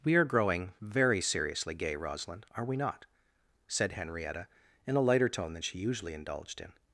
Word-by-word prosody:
"We 160 +2 +5
are 170 0 +9
growing 95 - +2
very 115 0 +4
seriously 85 - 0
gay, - - -3
Rosalind, 75 - -7
are 120 - -5
we 130 +2 -2
not?" 140 - -2 0.6
said - - +1
Henrietta 80 0 -7 0.4
in 135 +2 0
a 140 - +6
lighter 125 0 +6
tone 80 -7 -4
than 85 0 -11
she 90 - -3
usually 100 -6 -3
indulged 75 -1 -9
in. - - -14
110 Hz, 180 wpm, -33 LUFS, 85-130 Hz, 0.6 s, are